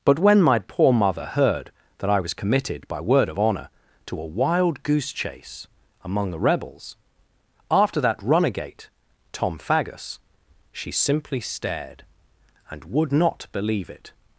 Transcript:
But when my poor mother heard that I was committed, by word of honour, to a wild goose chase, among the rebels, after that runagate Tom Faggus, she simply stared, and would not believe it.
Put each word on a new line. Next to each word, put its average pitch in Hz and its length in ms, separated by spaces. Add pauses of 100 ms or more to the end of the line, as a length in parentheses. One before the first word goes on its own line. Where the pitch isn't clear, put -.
But 143 160
when 208 220
my 131 180
poor 139 320
mother 98 340
heard 101 460 (260)
that 98 120
I 101 100
was 85 140
committed, 98 540
by 78 120
word 110 280
of 78 100
honour, 104 300 (380)
to 82 140
a 80 60
wild 151 560
goose 147 300
chase, - 540 (360)
among 98 280
the 82 100
rebels, 95 560 (760)
after 185 300
that 120 200
runagate 113 680 (440)
Tom 85 260
Faggus, - 600 (540)
she - 180
simply 143 500
stared, 78 640 (680)
and 76 140
would 123 280
not 160 400
believe 104 380
it. - 220 (260)